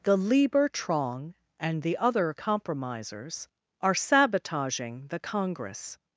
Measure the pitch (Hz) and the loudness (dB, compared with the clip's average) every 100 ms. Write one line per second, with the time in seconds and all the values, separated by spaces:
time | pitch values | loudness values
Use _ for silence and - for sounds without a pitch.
0 | - 196 196 269 277 277 285 - - 156 | 4 4 6 4 6 4 2 -2 -2 0
1 | 131 127 156 - _ _ 165 160 156 175 | 0 -4 -10 -14 _ _ -2 -2 -2 0
2 | 233 233 165 147 - 208 - 143 127 117 | 0 2 0 -2 -2 -2 -2 -4 -4 -6
3 | 107 104 139 - - _ _ _ 190 185 | -8 -12 -12 -12 -14 _ _ _ 0 2
4 | - 277 277 196 - 151 135 - 120 120 | 4 6 6 2 -2 -2 -2 -4 -6 -10
5 | 139 175 - 208 190 156 104 95 - - | -8 -8 -4 -2 -2 -4 -8 -10 -14 -18
6 | _ | _